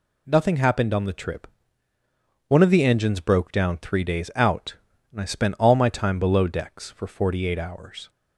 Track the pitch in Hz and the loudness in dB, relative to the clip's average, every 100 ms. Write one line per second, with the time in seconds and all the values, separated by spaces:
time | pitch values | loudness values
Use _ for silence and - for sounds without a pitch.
0 | _ _ - 156 196 156 131 - 117 101 | _ _ 0 0 2 0 0 0 -2 -2
1 | 98 - - 85 - _ _ _ _ _ | -4 -8 -10 -10 -16 _ _ _ _ _
2 | _ _ _ _ _ 147 185 185 135 117 | _ _ _ _ _ 4 6 4 4 2
3 | 107 95 - 92 - 101 92 87 - 95 | 0 -2 2 0 0 -2 -2 -4 -4 -4
4 | 87 85 85 - 117 82 - - _ _ | -2 -4 -6 0 0 0 -10 -18 _ _
5 | _ 110 95 - 104 - 113 127 123 - | _ -12 -10 -4 -4 2 4 4 2 0
6 | 101 92 92 95 90 82 - - - _ | -4 0 2 2 0 -4 -10 -18 -20 _
7 | 95 - 95 90 92 87 87 90 - - | -16 -4 -4 -2 -4 -4 -8 -12 -18 -20
8 | - _ _ | -20 _ _